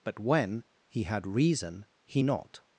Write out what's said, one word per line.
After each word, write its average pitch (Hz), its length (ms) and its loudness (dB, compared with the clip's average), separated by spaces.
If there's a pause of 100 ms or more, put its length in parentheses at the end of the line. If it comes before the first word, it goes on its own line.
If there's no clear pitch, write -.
But - 160 -6
when, 113 440 0 (240)
he 113 160 -2
had 95 220 -2
reason, 104 600 0 (180)
he - 180 0
not? 131 400 -2 (180)